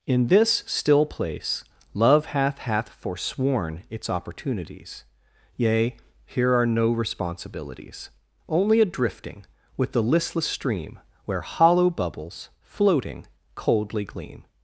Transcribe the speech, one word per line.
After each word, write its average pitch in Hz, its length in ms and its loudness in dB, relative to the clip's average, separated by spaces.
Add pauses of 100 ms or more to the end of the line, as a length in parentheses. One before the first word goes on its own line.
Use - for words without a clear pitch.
In 127 200 2
this 214 380 4
still 147 400 4
place - 580 -6 (300)
Love 131 340 4
hath 139 320 0
hath 110 300 -2
forsworn 92 1000 -4
its - 180 -10
opportunities. 95 960 -6 (520)
Yea, 113 380 2 (280)
here 123 300 0
are 120 120 4
no 113 260 2
responsibilities. 90 1160 -6 (380)
Only 208 320 2
a 214 60 6
drifting 123 580 -4 (320)
with 131 160 -2
the 117 120 2
listless 160 420 0
stream - 540 -4 (260)
Where 95 160 -2
hollow 175 480 4
bubbles, 85 600 -6 (140)
floating, 160 640 0 (280)
coldly 107 500 0
gleam. - 400 -12 (180)